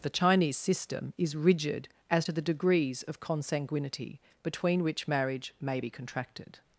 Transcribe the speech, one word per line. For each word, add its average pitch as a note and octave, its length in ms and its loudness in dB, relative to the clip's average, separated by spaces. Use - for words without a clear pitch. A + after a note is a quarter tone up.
The D3 80 -4
Chinese F3+ 480 4
system - 580 -4
is D#3 200 -2
rigid D3+ 520 2
as E3+ 160 4
to E3 120 -4
the D#3 100 -2
degrees D#3 640 2
of - 140 -8
consanguinity C#3+ 1000 -4
between F3 400 0
which D#3 260 -2
marriage C3+ 500 -2
may C3 220 -4
be B2 100 -4
contracted. - 720 -10